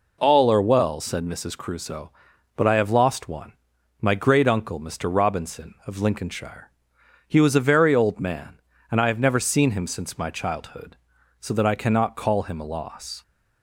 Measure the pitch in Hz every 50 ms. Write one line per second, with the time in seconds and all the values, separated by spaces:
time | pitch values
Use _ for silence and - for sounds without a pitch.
0 | _ _ _ _ 123 139 147 143 131 120 110 104 98 107 131 123 92 80 76 80
1 | - - - 87 85 87 85 - - 90 - - - - 87 80 - - 76 76
2 | 78 - _ _ _ _ _ _ _ _ _ - 110 110 110 110 104 101 113 120
3 | 123 131 - - - - 80 73 71 - _ _ _ _ _ _ _ _ _ _
4 | - 101 101 98 - 135 135 139 143 127 113 110 107 - 87 76 78 80 - -
5 | - 90 90 98 101 104 101 104 82 80 - - 80 80 - _ _ - 98 98
6 | 101 107 104 - 98 87 - - - - - - - _ _ _ _ _ _ _
7 | _ _ _ _ _ _ - 156 151 147 131 143 123 139 147 156 165 156 143 123
8 | 113 107 98 - 95 90 85 73 73 - - _ _ _ _ _ _ _ 110 113
9 | 117 117 113 113 127 135 127 123 - - - 147 143 135 104 95 87 85 - -
10 | 87 - - - - 82 - - - 95 - 76 - - - - - - - _
11 | _ _ _ _ _ _ _ _ - - 107 107 107 107 107 - - 120 110 113
12 | 113 110 - - - 113 107 101 98 - 87 78 78 76 80 80 76 - - -
13 | - - - - _ _ _ _ _ _ _ _